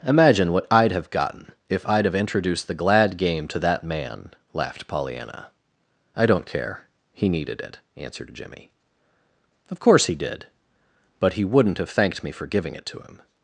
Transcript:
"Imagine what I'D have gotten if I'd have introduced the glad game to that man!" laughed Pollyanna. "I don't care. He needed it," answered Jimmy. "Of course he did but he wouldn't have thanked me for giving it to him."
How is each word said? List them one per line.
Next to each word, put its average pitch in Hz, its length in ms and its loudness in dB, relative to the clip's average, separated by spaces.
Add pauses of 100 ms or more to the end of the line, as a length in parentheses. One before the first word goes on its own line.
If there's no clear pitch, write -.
"Imagine 131 460 6
what 90 200 0
I'D 113 200 4
have 90 180 -6
gotten - 420 -4 (180)
if - 180 -2
I'd 107 180 2
have 90 100 0
introduced 95 520 -2
the 87 60 -6
glad 95 440 2
game 82 320 -2
to - 100 -6
that 85 240 0
man!" 80 480 -8 (220)
laughed 67 340 -6
Pollyanna. 62 640 -8 (680)
"I 113 100 2
don't 104 200 2
care. - 420 -10 (260)
He 101 160 0
needed 73 320 -4
it," - 180 -16 (160)
answered 60 380 -14
Jimmy. - 380 -18 (960)
"Of 180 100 -10
course 208 280 6
he 87 80 -2
did - 320 -10 (720)
but - 140 2
he 107 100 -2
wouldn't 107 340 4
have 87 120 -6
thanked 95 340 0
me 73 80 -8
for 73 140 -12
giving 80 280 -4
it - 120 -16
to - 140 -14
him." - 220 -20 (220)